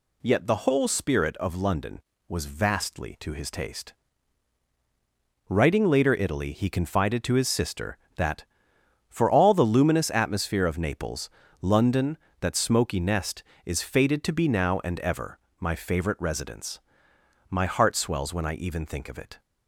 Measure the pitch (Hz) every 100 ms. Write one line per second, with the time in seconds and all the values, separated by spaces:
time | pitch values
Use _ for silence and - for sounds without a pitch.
0 | _ _ 120 117 117 110 - 269 254 -
1 | - 123 78 - 90 87 98 80 58 50
2 | _ _ _ 87 73 73 104 98 - -
3 | 60 - - 71 71 - 64 - - _
4 | _ _ _ _ _ _ _ _ _ _
5 | _ _ _ _ _ 95 139 214 208 139
6 | 135 - 95 71 71 71 98 - 85 101
7 | 101 120 - 123 131 - 82 - 53 -
8 | _ - 82 78 - _ _ _ _ _
9 | _ - - 135 190 190 117 120 147 160
10 | 156 113 92 98 - 101 90 80 78 -
11 | 58 62 - _ _ _ 92 104 123 131
12 | 135 156 _ _ 90 - - 117 120 98
13 | 87 104 - - _ _ - 85 - 135
14 | 139 147 - 156 165 104 90 95 85 87
15 | 87 85 55 - _ _ 87 82 - 90
16 | 90 - 85 76 71 55 - - _ _
17 | _ _ _ _ _ 95 92 - 110 -
18 | - 73 69 87 80 80 90 80 78 73
19 | - - - - _ _